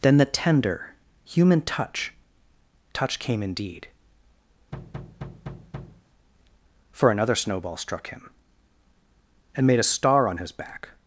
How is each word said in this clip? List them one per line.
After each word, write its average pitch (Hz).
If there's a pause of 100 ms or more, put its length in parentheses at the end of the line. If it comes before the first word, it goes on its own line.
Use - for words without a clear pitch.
Then 135
the 143
tender 131 (280)
human 175
touch - (800)
touch -
came 107
indeed; 95 (3000)
for 127
another 110
snowball 90
struck -
him, - (1300)
and 131
made 123
a -
star 135
on 90
his 87
back. - (160)